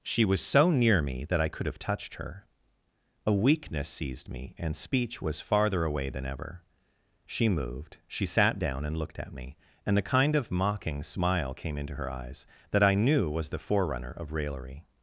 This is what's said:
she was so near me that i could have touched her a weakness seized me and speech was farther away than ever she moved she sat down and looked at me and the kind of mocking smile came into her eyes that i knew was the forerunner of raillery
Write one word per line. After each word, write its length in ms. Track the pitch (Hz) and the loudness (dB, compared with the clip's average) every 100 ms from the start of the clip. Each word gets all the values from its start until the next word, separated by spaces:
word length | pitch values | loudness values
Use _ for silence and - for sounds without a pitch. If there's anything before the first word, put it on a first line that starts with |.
she 220 | - - | -2 2
was 160 | 101 95 | 4 4
so 300 | - 139 170 | 6 6 6
near 300 | 143 117 95 | 4 6 4
me 240 | 71 64 71 | 2 -4 -2
that 120 | 85 | 0
i 80 | 80 | 0
could 160 | - | -2
have 140 | 78 - | -6 -4
touched 360 | - 101 - | -4 -4 -6
her 300 | - - 95 _ _ _ _ _ _ _ _ | -10 -10 -10 _ _ _ _ _ _ _ _
a 80 | - | 0
weakness 540 | 101 113 160 - 76 71 | 2 4 2 0 -4 -2
seized 420 | - 71 64 - | -2 -2 -6 -8
me 260 | 64 65 - | -8 -10 -6
and 180 | 82 | -2
speech 460 | 76 - 131 120 - | -2 0 0 -2 -4
was 200 | 80 73 | -2 -2
farther 420 | - 104 107 92 | 0 2 2 2
away 260 | 80 73 67 | 0 0 -2
than 160 | 67 | -4
ever 380 | 67 67 71 87 _ _ _ _ _ _ - | -6 -6 -10 -12 _ _ _ _ _ _ -10
she 200 | - 113 | 0 2
moved 500 | 85 60 64 76 - _ | 2 -2 -6 -12 -18 _
she 180 | - | -4
sat 320 | 95 - 104 - | 0 4 2 2
down 260 | 82 65 | -2 -2
and 140 | 73 80 | -2 -2
looked 220 | 78 - | -4 -6
at 140 | - | -10
me 240 | 65 64 - _ _ | -10 -12 -14 _ _
and 100 | - | 0
the 60 | 101 | 0
kind 340 | - 127 147 | 2 2 2
of 160 | 151 123 | 0 0
mocking 520 | 90 98 104 - 71 | 0 0 -2 -4 -4
smile 500 | - - 90 92 67 | -4 0 0 0 -2
came 240 | 67 80 73 | -6 -6 -4
into 180 | 69 | -4
her 180 | 73 67 | -6 -6
eyes 360 | 65 62 - - - _ | -6 -8 -10 -14 -20 _
that 120 | 104 | 4
i 120 | 101 | 6
knew 340 | 98 120 151 82 | 6 4 4 2
was 200 | 78 76 | 0 -2
the 100 | 78 | -6
forerunner 540 | - 101 87 62 62 | 0 2 2 -2 -6
of 200 | - 76 | -8 -6
raillery 540 | 78 73 67 65 69 - _ | -2 -2 -4 -8 -12 -16 _